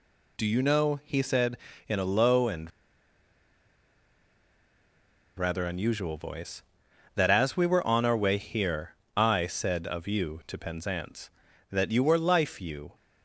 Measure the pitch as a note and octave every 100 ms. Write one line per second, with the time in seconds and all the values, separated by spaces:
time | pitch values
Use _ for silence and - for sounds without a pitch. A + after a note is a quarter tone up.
0 | _ _ _ - G#2+ A#2 C3+ D3 D3+ C#3+
1 | - C3+ C3 B2+ B2 A#2+ - - - G2+
2 | F#2+ G2+ A#2+ B2+ A#2+ E2 D#2 _ _ _
3 | _ _ _ _ _ _ _ _ _ _
4 | _ _ _ _ _ _ _ _ _ _
5 | _ _ _ - F2+ F2 F2 F2+ A2 G#2
6 | F2 D#2 D#2+ D#2 F2 - _ _ _ _
7 | - - F#2 G2+ C3+ - F3 F3+ - A#2
8 | A#2+ A#2 G2+ G2+ - A2+ F#2 D#2 D#2+ _
9 | _ - A2+ G2 F2 - G2+ F2 E2 E2+
10 | F#2 G#2 E2 D#2+ - F#2 - E2 G2+ F2+
11 | - - - _ _ _ _ F#2+ F#2+ A2+
12 | C#3 E3 E3 F3+ D3+ - E2+ D2 D#2 -
13 | _ _